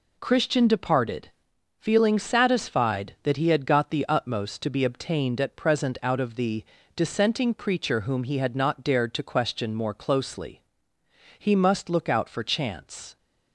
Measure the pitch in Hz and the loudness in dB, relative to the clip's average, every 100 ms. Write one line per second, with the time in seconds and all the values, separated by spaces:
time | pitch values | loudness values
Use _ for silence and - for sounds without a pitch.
0 | _ _ - 254 - 254 240 214 - 151 | _ _ 0 2 2 2 4 2 2 2
1 | 113 80 - _ _ _ _ _ - 220 | 2 -6 -12 _ _ _ _ _ 2 4
2 | 220 214 - 240 247 254 - 139 117 101 | 4 2 0 2 4 2 0 0 0 0
3 | 101 - 147 139 165 156 135 147 147 156 | -6 -6 -2 0 2 2 4 2 2 -4
4 | - 151 - 110 101 - 147 135 127 123 | 0 -2 0 -4 -4 -6 -4 0 -2 -2
5 | - 160 131 120 135 - 160 151 139 120 | -4 -2 -2 -2 -4 -2 0 0 0 -4
6 | 127 131 123 113 117 110 - _ _ - | -2 -2 -4 -4 -2 -4 -8 _ _ -4
7 | 165 - 208 226 240 220 - 180 - 117 | -2 2 0 2 -2 -2 -2 -2 0 -2
8 | 104 131 123 139 131 127 135 147 139 127 | 0 -4 -2 -2 -2 0 -2 -2 0 0
9 | 117 - - 131 120 - 113 110 110 104 | 0 -6 -2 -2 -2 -4 -6 -4 -4 -6
10 | - 135 127 - 76 - _ _ _ _ | 0 0 0 -10 -12 -14 _ _ _ _
11 | _ _ - - 208 202 185 196 - 170 | _ _ -20 -6 2 4 4 2 0 -2
12 | - 120 - - 113 - 127 85 - - | 0 0 -2 -8 -4 -4 -4 -8 -14 -18
13 | - - _ _ _ | -18 -20 _ _ _